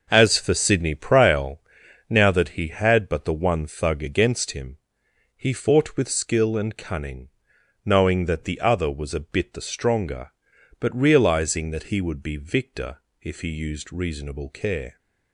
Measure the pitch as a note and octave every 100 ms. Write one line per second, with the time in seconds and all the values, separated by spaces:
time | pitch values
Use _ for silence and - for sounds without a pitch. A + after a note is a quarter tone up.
0 | _ A2 A2 - - F2+ - G2 E2 D2
1 | - C3+ A2+ D2 C2+ C#2 _ _ - _
2 | _ A2 G2+ F2+ E2 - E2 - A2 A#2
3 | F#2 E2 - D#2+ F2+ E2 D2+ - E2+ D2
4 | D2 D2 A#2 A#2+ - - C2 C#2 _ _
5 | _ _ _ _ C3 B2 - D3+ - -
6 | B2+ - - A#2 A2+ A2 G#2+ - - E2
7 | C#2+ C2 B1+ _ _ _ _ _ G2+ G2
8 | F#2+ F2+ F2 D#2+ - E2+ F#2+ A2+ D#2 C#2+
9 | D2+ D#2+ D2 F#2+ - - - - A#2+ A#2
10 | E2+ C2 B1+ _ _ _ _ _ A#2+ B2
11 | C#3+ D3+ G2 D#2+ D#2+ E2+ D#2+ D#2 - G#2
12 | F2 D2 D#2 D2 D2 C3+ - - B1 C2
13 | _ _ E2 - E2+ D#2 D#2 D2+ - F2
14 | F2 D2 C#2+ C#2+ C#2 - G#2+ E2 B1 _
15 | _ _ _